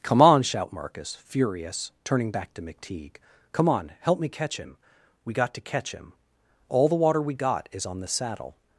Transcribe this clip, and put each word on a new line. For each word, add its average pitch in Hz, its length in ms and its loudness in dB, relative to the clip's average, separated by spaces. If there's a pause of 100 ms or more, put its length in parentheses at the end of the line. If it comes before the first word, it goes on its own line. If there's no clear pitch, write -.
"Come 117 180 6
on," 151 220 10
shout 98 300 -4
Marcus, 73 420 -10
furious, 95 760 -4 (120)
turning 120 280 0
back 95 240 -8
to - 60 -10
McTeague. 80 560 -12 (340)
"Come 165 180 4
on, 95 220 -2 (100)
help 175 180 0
me 160 100 -4
catch - 280 -8
him. 67 200 -16 (480)
We 113 80 -6
got 123 200 0
to 117 80 -10
catch - 320 -6
him. 80 200 -16 (560)
All 135 180 4
the 165 80 4
water 156 260 4
we 147 120 -4
got 131 400 -4
is 95 140 -8
on 92 140 -8
the 92 80 -10
saddle." 101 480 -6 (240)